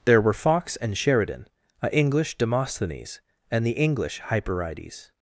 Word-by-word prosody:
There 115 -2 +8
were 110 0 +3
Fox 160 - +1
and 110 -5 -4
Sheridan, - - +1 0.3
a - - -2
English 150 +1 +2
Demosthenes 115 - -3 0.3
and 115 0 +1
the 115 - +2
English 150 +3 -1
Hyperides. 90 -7 -5
115 Hz, 135 wpm, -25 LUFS, 105-145 Hz, 0.3 s, There